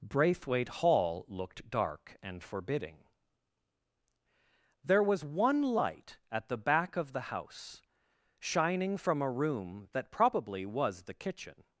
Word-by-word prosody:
Braithwaite 140 -5 +2
Hall 95 - +3
looked 95 -2 -10
dark - - -3
and 90 -3 -10
forbidding. 95 - -5 1.8
There 195 +3 +6
was 200 -4 +2
one 215 - +3
light 245 -5 -1
at 110 0 -4
the 125 - -2
back 155 - +2
of 150 -6 -3
the 130 - -3
house, - - -9 0.6
shining 185 +4 +1
from 170 -6 +1
a 135 - +1
room 105 -9 -3
that 130 -1 -4
probably 105 - +2
was 100 -5 -2
the - - -12
kitchen. - - -9
140 Hz, 125 wpm, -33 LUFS, -, 1.8 s, There